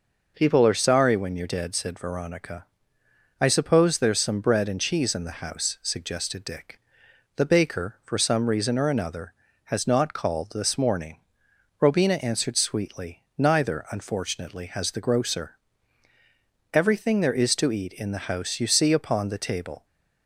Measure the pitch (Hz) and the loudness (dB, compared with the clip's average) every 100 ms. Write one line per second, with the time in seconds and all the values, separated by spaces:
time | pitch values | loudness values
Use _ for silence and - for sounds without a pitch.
0 | _ _ _ - 151 143 117 101 - 131 | _ _ _ 0 4 6 6 6 4 6
1 | 131 107 95 90 87 92 85 - 92 87 | 6 2 0 -4 -4 -4 -4 -4 -6 -8
2 | 90 90 85 87 - 85 - _ _ _ | -8 -6 -8 -12 -12 -14 -14 _ _ _
3 | _ _ _ _ 135 - 147 165 170 - | _ _ _ _ 0 0 4 4 4 2
4 | 117 104 - 104 120 110 104 92 - 175 | 0 2 -2 0 2 2 2 -2 -2 -2
5 | 127 - 85 - 82 76 - - - 90 | -2 -4 -6 -10 -12 -6 -6 -6 -8 -8
6 | 87 87 - 98 - 82 - - _ _ | -8 -6 -6 -8 -10 -12 -16 -20 _ _
7 | _ _ _ - 143 170 160 - 90 - | _ _ _ -4 4 4 4 -2 -8 -10
8 | - 113 - 113 117 107 107 123 147 135 | -6 -2 0 2 2 0 0 0 0 0
9 | 85 85 85 _ _ _ _ 110 - 127 | -2 -8 -14 _ _ _ _ -4 2 2
10 | 151 - 98 80 92 107 101 - 127 92 | 2 -2 -2 -2 -4 -4 -4 0 0 0
11 | 80 80 _ _ _ _ _ _ 147 147 | -4 -14 _ _ _ _ _ _ 4 4
12 | 190 185 123 110 - - - 110 101 - | 2 0 -2 -2 -2 -2 -2 -2 -4 -8
13 | 87 - _ - 143 160 120 76 - 104 | -12 -14 _ 0 2 2 0 -4 -6 -10
14 | - 104 90 - 82 90 87 101 87 - | -6 -6 -4 -8 -10 -10 -10 -6 -6 -4
15 | 110 120 117 - 80 _ _ _ _ _ | 0 0 0 -6 -8 _ _ _ _ _
16 | _ _ _ _ _ _ _ 151 185 208 | _ _ _ _ _ _ _ 2 4 0
17 | 226 214 156 127 120 - 151 110 92 - | 0 2 2 2 2 2 0 -2 -6 -8
18 | 104 98 - 90 90 - 117 - 156 156 | -6 -6 -4 -4 -4 -4 0 2 4 2
19 | - 110 101 101 - 92 87 71 _ _ | 0 -2 -2 -4 -4 -6 -6 -14 _ _
20 | _ _ | _ _